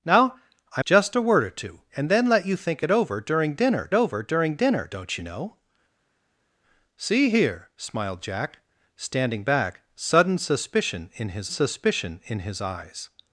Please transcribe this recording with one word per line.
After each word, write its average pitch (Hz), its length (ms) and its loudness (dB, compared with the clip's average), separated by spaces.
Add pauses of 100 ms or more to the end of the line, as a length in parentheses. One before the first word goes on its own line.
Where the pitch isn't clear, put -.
Now, 240 300 6 (400)
I 127 100 0
just 196 320 4
a 240 60 2
word 208 220 4
or 90 60 -4
two, - 300 -12 (160)
and 143 120 -2
then 233 200 4
let 202 180 4
you 190 100 0
think - 260 -4
it 175 80 -2
over 202 300 0
during 156 340 0
dinner 226 380 0
over 190 300 0
during 160 320 0
dinner, 190 340 0
don't 95 280 -8
you 90 60 -8
know?" 101 320 -8 (1400)
"See 262 320 2
here," 147 480 2
smiled 98 460 -6
Jack, 104 380 -8 (360)
standing 117 480 -4
back, 120 380 -2 (140)
sudden 180 420 2
suspicion - 760 -4
in 101 200 -6
his 101 160 -8
suspicion - 800 -4
in 101 200 -6
his 101 160 -6
eyes. 87 480 -10 (220)